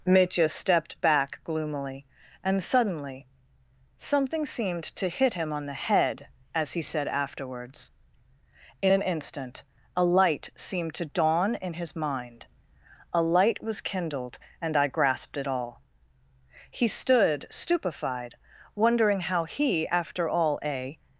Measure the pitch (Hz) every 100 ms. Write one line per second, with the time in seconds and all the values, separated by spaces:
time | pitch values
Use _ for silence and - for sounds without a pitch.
0 | - 185 180 - 156 - - 170 - -
1 | 165 151 139 - - 156 151 143 139 135
2 | - _ - - 190 196 - 262 220 160
3 | 143 131 - _ _ _ _ _ _ -
4 | - 285 269 320 302 - 202 175 160 -
5 | 185 - 269 180 156 147 143 135 - 202
6 | 135 117 - - _ 165 151 175 - 156
7 | 143 143 139 - 131 127 123 - - _
8 | _ _ _ _ _ - - _ 190 196
9 | - 165 147 - 127 - - _ _ -
10 | 180 180 190 147 - - - 185 165 -
11 | 151 - 156 165 202 240 185 160 170 165
12 | 151 135 123 120 - _ _ _ _ -
13 | - 170 165 170 208 - 220 214 - 190
14 | 165 143 123 - - _ 165 151 143 160
15 | 139 131 - 147 139 131 120 120 _ _
16 | _ _ _ _ _ - - - 233 -
17 | - 254 185 147 - - - 339 180 -
18 | 139 127 123 - _ - - - 226 233
19 | 214 196 175 180 165 - 285 170 160 175
20 | 170 - 170 175 160 147 151 135 131 156
21 | _